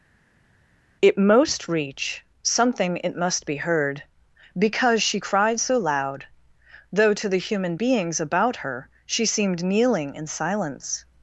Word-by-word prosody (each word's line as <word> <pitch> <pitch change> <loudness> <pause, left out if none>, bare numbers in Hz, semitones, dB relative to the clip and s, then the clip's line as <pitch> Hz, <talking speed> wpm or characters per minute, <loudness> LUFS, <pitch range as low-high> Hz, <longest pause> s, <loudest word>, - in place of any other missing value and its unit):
It 400 - +6
most 210 - +4
reach 150 -5 -4 0.2
Something 210 -7 +2
it 180 -2 -5
must 175 +2 -1
be 150 - -4
heard, 145 -2 -1 0.5
because 225 +2 +3
she 205 -1 +1
cried 205 +5 +1
so 255 +3 +2
loud, 140 - -2 0.7
though 215 +2 +5
to 210 +1 -4
the 190 -2 +1
human 185 -2 -3
beings 190 -6 0
about 175 +10 0
her 135 0 -8 0.2
she 225 - 0
seemed 195 -4 0
kneeling 195 - +1
in 155 0 -11
silence. 160 - -4
185 Hz, 135 wpm, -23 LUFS, 155-220 Hz, 0.7 s, It